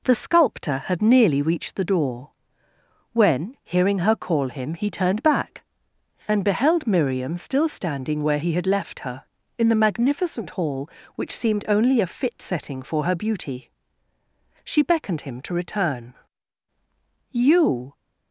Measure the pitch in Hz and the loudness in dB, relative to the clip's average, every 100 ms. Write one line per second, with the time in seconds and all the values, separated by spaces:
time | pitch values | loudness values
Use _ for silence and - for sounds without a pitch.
0 | - 247 - 339 269 - - 135 - 175 | 2 0 2 4 4 0 -4 -4 -2 0
1 | 214 254 208 139 147 170 - - 175 185 | 4 6 6 4 0 -2 -4 -4 0 0
2 | 139 120 135 _ _ _ _ _ _ _ | 0 -4 -12 _ _ _ _ _ _ _
3 | _ 233 202 131 190 277 _ 180 185 196 | _ 2 4 2 -4 -10 _ 0 2 2
4 | 185 220 - 156 131 135 131 170 208 - | 0 0 0 0 0 -4 -6 -4 -4 0
5 | 185 208 311 233 - - _ _ _ _ | 0 2 2 2 -2 -12 _ _ _ _
6 | _ _ - 208 190 170 277 339 - 185 | _ _ -2 0 0 2 2 2 2 2
7 | 139 127 131 175 - 269 311 - 175 139 | 2 0 -4 -6 -2 0 0 -2 -4 -4
8 | 131 151 151 147 165 165 175 196 175 - | -4 -2 0 0 0 0 0 -2 -4 -10
9 | 131 127 _ _ _ - 233 220 214 190 | -10 -10 _ _ _ -2 2 4 2 2
10 | 240 285 349 - 170 - 160 135 139 - | 0 0 -2 -4 -6 -4 -2 -2 -8 -12
11 | - - 143 - 226 208 - 208 247 262 | -16 -8 -6 -2 0 0 0 2 2 2
12 | 185 - 254 - - 170 - 131 131 156 | 0 -2 -6 -4 -6 -4 -4 -10 -4 -2
13 | 147 180 214 214 - 127 _ _ _ _ | -2 -2 -4 -4 -6 -8 _ _ _ _
14 | _ _ _ _ _ _ - - - 330 | _ _ _ _ _ _ -2 0 2 0
15 | - 165 143 120 - 175 175 208 175 123 | 0 -6 -4 -10 -4 -4 -4 -2 -2 -2
16 | 120 - _ _ _ _ _ _ _ _ | -10 -20 _ _ _ _ _ _ _ _
17 | _ _ _ 240 247 349 277 123 127 _ | _ _ _ 0 4 4 4 0 -6 _
18 | _ _ _ | _ _ _